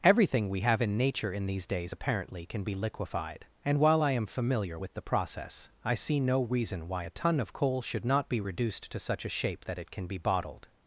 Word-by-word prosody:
Everything 160 - +7
we 95 -1 -2
have 115 +1 +4
in 105 -3 +1
nature 125 -5 +2
in 100 +1 -3
these 95 -1 -2
days 90 -1 -2
apparently 95 -7 -3
can 105 -1 -5
be 105 - -3
liquefied, 105 +3 -5 0.2
and 145 0 +3
while 155 +1 +7
I 145 -3 +4
am 115 -4 0
familiar 110 -10 -1
with 95 +1 -8
the - - -7
process, - - -1 0.2
I 125 - +3
see 145 +5 +3
no 130 0 +3
reason 110 -8 -2
why 90 -2 -3
a 85 - -8
ton 170 - +2
of 120 - -3
coal 130 -2 0
should - - -2
not 135 +3 +3
be 120 -3 0
reduced 100 +3 -3
to - - -5
such - - 0
a - - -4
shape - - -1
that - - -5
it - - -9
can 90 - -6
be 95 - -5
bottled. 85 - -2
115 Hz, 230 wpm, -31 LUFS, 95-130 Hz, 0.2 s, Everything